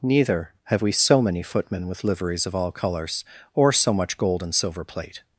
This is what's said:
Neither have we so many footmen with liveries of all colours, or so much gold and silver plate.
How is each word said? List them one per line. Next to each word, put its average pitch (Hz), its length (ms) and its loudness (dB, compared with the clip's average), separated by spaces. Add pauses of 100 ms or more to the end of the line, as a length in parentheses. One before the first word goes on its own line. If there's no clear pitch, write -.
Neither 127 500 2 (120)
have 104 160 2
we 104 120 2
so - 280 4
many 90 220 0
footmen 92 440 -4
with 90 180 -8
liveries 87 420 -2
of 92 80 -6
all 90 180 -2
colours, 85 500 -4 (320)
or 139 160 6
so - 220 2
much 95 240 -2
gold 90 260 0
and 85 120 -6
silver 85 300 -4
plate. - 380 -12 (160)